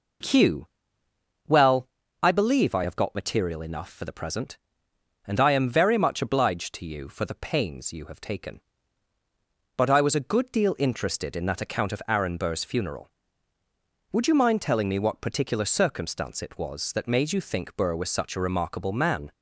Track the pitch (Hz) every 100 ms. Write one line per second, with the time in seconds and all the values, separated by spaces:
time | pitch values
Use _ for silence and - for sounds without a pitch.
0 | _ _ - 269 143 73 - _ _ _
1 | _ _ _ _ - 151 135 131 - _
2 | _ _ 240 190 220 277 151 95 90 -
3 | 98 104 - 113 90 80 80 78 80 -
4 | 80 - 82 107 143 - _ _ _ _
5 | _ _ - 101 139 139 127 127 196 226
6 | 165 - 113 135 120 90 - - 85 76
7 | 67 - 104 - - 156 95 67 - 82
8 | 73 76 - 98 - 52 _ _ _ _
9 | _ _ _ _ _ _ _ - 127 143
10 | 143 156 135 220 254 226 208 - 135 113
11 | 95 - 73 85 90 92 110 - 101 104
12 | - 107 92 87 87 82 - 123 90 67
13 | - _ _ _ _ _ _ _ _ _
14 | _ 214 240 302 240 220 - 113 101 98
15 | 107 - 110 - 135 113 101 - 175 -
16 | 82 - 71 - - - 78 71 - -
17 | 104 120 151 196 - 95 - - 92 82
18 | 87 - 78 92 90 92 82 92 95 107
19 | 165 95 73 _